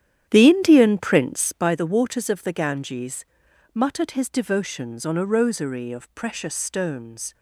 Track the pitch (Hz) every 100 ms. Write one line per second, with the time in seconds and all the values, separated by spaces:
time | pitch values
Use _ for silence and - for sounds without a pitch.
0 | _ _ _ 214 254 381 370 294 220 208
1 | - 165 127 - - - 170 165 165 208
2 | 247 247 - 196 190 175 151 139 139 127
3 | 123 - - _ _ _ _ 220 277 -
4 | 330 269 254 262 202 196 185 - 120 117
5 | 156 165 196 220 240 - 143 127 120 120
6 | - - 226 - 165 - - 190 175 135
7 | 117 113 - _